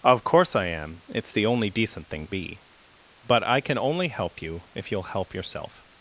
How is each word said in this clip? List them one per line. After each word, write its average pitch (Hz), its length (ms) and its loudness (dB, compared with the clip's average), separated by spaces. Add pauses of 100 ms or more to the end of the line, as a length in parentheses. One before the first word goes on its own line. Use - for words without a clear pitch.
"Of 123 200 6
course 170 320 4
I 101 100 2
am; 82 440 -6
it's - 220 -4
the 107 140 2
only 113 240 2
decent 101 400 -2
thing 78 180 -8
be. 90 380 -8 (640)
But 117 220 4
I 127 140 2
can 135 160 -2
only 156 320 -2
help 95 320 -6
you 80 220 -8 (120)
if - 160 -8
you'll 95 220 -4
help 95 200 -4
yourself. - 540 -8 (140)